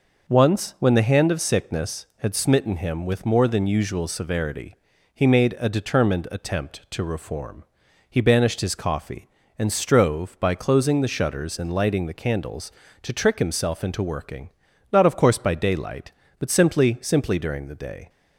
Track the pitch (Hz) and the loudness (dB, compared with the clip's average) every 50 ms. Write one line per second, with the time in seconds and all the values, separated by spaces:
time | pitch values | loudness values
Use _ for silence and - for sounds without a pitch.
0 | _ _ _ _ _ _ 123 127 131 147 190 202 - - - _ - 127 120 117 | _ _ _ _ _ _ 4 6 6 6 4 0 -4 -10 -6 _ 2 4 4 4
1 | 107 117 139 143 156 165 170 160 - - 120 95 - - 92 80 80 - - - | 4 4 4 4 4 2 0 -2 -2 0 -2 -2 -2 -2 -4 -4 -4 -4 -8 -12
2 | - _ _ _ - 107 - - - 143 135 139 - 110 98 82 98 87 80 82 | -16 _ _ _ -4 -4 -4 -2 2 2 2 2 2 -2 -4 -4 -4 -4 -4 -4
3 | 87 90 95 - - 110 110 117 127 120 113 104 98 98 101 107 104 98 98 87 | -4 -4 -4 -4 -2 0 2 4 4 2 2 0 0 2 0 0 0 0 -2 -4
4 | 82 80 - - 87 78 87 85 80 76 69 69 58 - - _ _ _ _ _ | -4 -4 -6 -8 -6 -4 -2 -2 -2 -4 -6 -10 -14 -14 -20 _ _ _ _ _
5 | _ _ _ _ 139 131 127 123 123 120 - - 123 110 101 107 - - - 131 | _ _ _ _ 4 4 6 4 4 2 0 -2 -4 -2 -2 -4 -4 0 2 2
6 | 120 104 95 87 82 - - 98 - - - 82 69 - - - - _ - - | 4 4 2 -2 -4 -6 -10 -10 -8 -6 -6 -6 -6 -8 -16 -20 -18 _ -8 -8
7 | 92 80 82 78 - - 80 73 65 55 50 - - _ _ _ _ _ _ _ | -6 -6 -6 -8 -8 -10 -10 -10 -10 -12 -16 -20 -20 _ _ _ _ _ _ _
8 | _ _ _ 127 110 120 117 120 120 117 - - - 92 - - - 90 78 76 | _ _ _ 2 4 4 6 6 4 2 0 -2 -4 -4 -6 -4 -4 -4 -4 -4
9 | - - 62 60 - _ _ _ _ _ _ - 107 107 - - - - 143 123 | -6 -12 -16 -16 -16 _ _ _ _ _ _ -4 -4 -4 -2 -4 0 4 6 6
10 | 101 80 76 78 90 92 - _ - - 90 - - - 135 135 127 147 147 143 | 6 4 0 -4 -8 -10 -8 _ -2 -2 -2 -2 0 2 2 2 2 2 0 0
11 | 135 120 - - 90 76 69 69 73 82 - - 87 85 87 95 101 104 98 95 | 0 -2 -2 -2 -4 -4 -2 -6 -8 -8 -8 -8 -6 -4 -2 0 0 0 0 -2
12 | 87 80 78 - - 123 117 98 76 62 - 78 - - _ _ _ - _ _ | -4 -6 -10 -6 -4 -2 -2 -2 -4 -8 -10 -12 -14 -16 _ _ _ -20 _ _
13 | - - 127 - - - - - 113 85 - - - 87 80 - - 95 90 - | -12 -10 -8 0 0 0 2 2 -4 -4 -4 -4 -4 -4 -4 -4 -6 -6 -4 -4
14 | 98 85 78 71 - - 69 65 67 - _ _ _ _ _ _ _ _ - 196 | -6 -6 -6 -10 -10 -14 -16 -16 -16 -18 _ _ _ _ _ _ _ _ 2 4
15 | 185 170 - - - 127 113 - - 98 85 80 - 98 95 80 60 50 64 67 | 4 4 4 4 2 2 2 2 -2 -2 -2 0 0 0 0 -2 -4 -10 -12 -14
16 | - - _ _ _ _ _ _ 139 - - - 175 160 - 151 135 123 117 120 | -16 -18 _ _ _ _ _ _ -8 -2 2 4 4 4 4 4 2 2 2 -2
17 | - - 165 151 - - 98 85 80 80 71 69 69 67 73 - 69 62 50 50 | -4 0 0 0 0 0 -2 -2 -2 -4 -6 -6 -8 -12 -12 -12 -12 -12 -12 -14
18 | 50 _ _ _ _ _ _ | -18 _ _ _ _ _ _